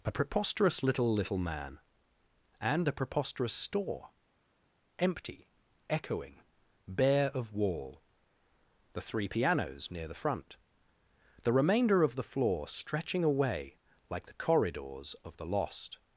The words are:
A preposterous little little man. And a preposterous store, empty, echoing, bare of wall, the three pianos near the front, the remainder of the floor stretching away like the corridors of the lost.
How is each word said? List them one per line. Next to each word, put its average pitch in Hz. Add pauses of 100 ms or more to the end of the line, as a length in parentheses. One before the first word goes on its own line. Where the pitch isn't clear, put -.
A -
preposterous -
little 123
little 101
man. 73 (800)
And 151
a 139
preposterous -
store, 175 (920)
empty, - (400)
echoing, 80 (440)
bare 135
of 113
wall, 82 (880)
the 90
three 104
pianos 113
near 82
the 78
front, - (880)
the 117
remainder 190
of 127
the 123
floor 95
stretching -
away 131 (340)
like 90
the -
corridors 71
of 82
the 80
lost. - (180)